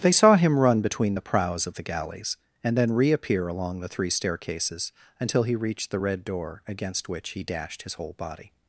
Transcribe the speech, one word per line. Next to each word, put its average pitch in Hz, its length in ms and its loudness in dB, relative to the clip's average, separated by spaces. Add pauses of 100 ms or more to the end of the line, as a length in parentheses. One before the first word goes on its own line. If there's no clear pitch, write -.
They 180 100 6
saw 214 260 8
him 165 220 6
run 123 220 6
between 104 380 0
the 95 80 -6
prows 87 420 0
of 87 80 -8
the - 80 -10
galleys, 85 560 -8 (260)
and 117 140 2
then 120 140 4
reappear 117 560 2
along 90 340 -4
the 90 80 -8
three 90 220 -4
staircases 85 840 -4 (260)
until 123 220 0
he 117 140 0
reached 110 340 -6
the 101 100 -4
red 95 280 -2
door 85 420 -8
against 95 400 -8
which 85 220 -8
he 95 160 -10
dashed 80 380 -8
his 95 100 -10
whole 80 180 -10
body. 80 400 -12 (180)